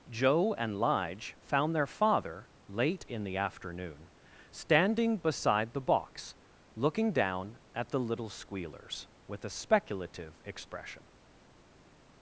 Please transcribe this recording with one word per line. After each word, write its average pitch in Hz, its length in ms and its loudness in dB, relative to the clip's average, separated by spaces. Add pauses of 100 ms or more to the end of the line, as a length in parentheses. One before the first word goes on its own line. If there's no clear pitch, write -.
Joe 139 460 4
and 107 240 -2
Lige 104 600 0
found 151 360 2
their 147 120 2
father, 107 640 0 (180)
late 127 400 0
in 110 160 -6
the 95 140 -2
afternoon, 87 720 -6 (400)
standing 214 680 2
beside 120 560 0
the 139 80 -2
box - 540 -2 (380)
looking 156 380 2
down 101 480 0 (160)
at 120 140 -2
the 139 100 -2
little 113 300 -2
squealers - 800 -10 (180)
with 101 160 -8
a 107 60 -6
speculative 90 960 -2
expression. - 580 -12 (1200)